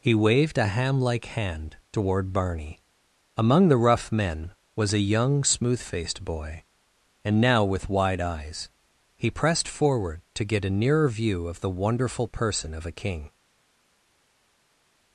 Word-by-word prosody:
He 115 - +4
waved 115 +9 +4
a - - +4
ham 130 +6 0
like 120 -2 -1
hand 85 -7 -7 0.2
toward 95 -3 -1
Barney. 85 -5 -4 0.6
Among 130 +13 +6
the 140 - +6
rough 120 0 +3
men 90 -5 -3 0.2
was 110 -1 0
a 100 -1 +1
young 130 +6 +2
smooth 120 -2 +3
faced 85 0 -6
boy, 80 -1 -9 0.6
and 105 +1 +2
now 120 -2 +5
with 95 -2 -2
wide 95 -2 0
eyes 85 -3 -7 0.4
he 115 - -1
pressed 150 +8 +1
forward 100 - -1
to 115 - -3
get 105 -1 -1
a 95 - -2
nearer 140 +10 +3
view 110 -8 -3
of 85 +2 -11
the 100 - -2
wonderful 110 +7 -2
person 75 +2 -3
of 80 +2 -10
a - - -8
king. 80 -5 -8
105 Hz, 150 wpm, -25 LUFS, 85-120 Hz, 0.6 s, Among